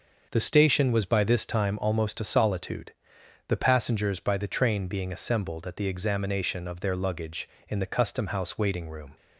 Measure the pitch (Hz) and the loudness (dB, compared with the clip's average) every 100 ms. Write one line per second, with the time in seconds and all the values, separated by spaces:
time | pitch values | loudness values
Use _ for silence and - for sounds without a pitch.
0 | _ _ _ 117 - 151 151 - 135 117 | _ _ _ 2 6 6 6 4 2 2
1 | 95 110 104 120 - 113 101 101 107 110 | 2 2 4 2 2 0 0 0 0 0
2 | 107 - 110 127 110 92 - 90 - _ | 0 0 2 4 2 0 -6 -8 -10 _
3 | _ - - _ - 107 - 127 - 110 | _ -20 -20 _ -4 0 2 2 2 2
4 | 104 95 - 101 101 - 123 104 92 98 | 0 -2 -2 -2 -2 0 0 0 -2 -4
5 | 92 92 - 117 90 82 90 87 101 92 | -4 -2 0 0 -2 -6 -8 -4 -4 0
6 | 104 101 101 98 - 90 87 87 98 92 | -2 0 0 -2 -2 -4 -6 -4 -2 0
7 | 95 85 80 78 - _ _ 104 95 - | -2 -4 -8 -8 -12 _ _ -4 -2 0
8 | 117 - 101 98 92 - 101 90 80 78 | 0 0 -4 -4 -4 -2 -2 -2 -6 -10
9 | 71 71 _ | -12 -18 _